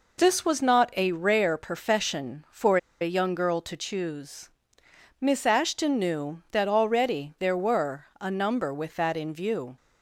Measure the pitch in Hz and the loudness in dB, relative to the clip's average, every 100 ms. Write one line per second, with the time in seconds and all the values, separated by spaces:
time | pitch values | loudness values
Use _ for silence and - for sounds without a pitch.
0 | _ - 359 359 339 302 262 247 233 - | _ 4 4 4 0 2 4 4 4 0
1 | 190 165 185 214 185 156 - 170 - 214 | -2 0 2 4 2 0 -4 -6 0 0
2 | - 160 131 143 - - 220 185 _ _ | 0 -6 -8 -12 -18 0 4 4 _ _
3 | 170 185 185 175 180 170 165 165 - 196 | -2 0 0 0 0 -2 -6 -12 -6 -4
4 | 175 147 143 - - _ _ _ _ - | -4 -8 -14 -18 -20 _ _ _ _ -20
5 | - _ 262 269 247 226 320 - 311 262 | -20 _ 0 2 2 2 0 -2 0 0
6 | 180 156 143 165 _ 220 202 214 220 233 | 0 -2 -4 -10 _ -2 2 2 2 2
7 | 254 156 143 _ 185 180 190 226 147 139 | 2 -2 -6 _ -2 0 0 0 0 -6
8 | - _ 190 190 202 247 156 143 160 - | -14 _ -6 -2 -2 -2 -4 -4 -8 -2
9 | 165 160 156 156 202 208 127 127 _ _ | -2 -2 -6 -6 -4 -4 -6 -14 _ _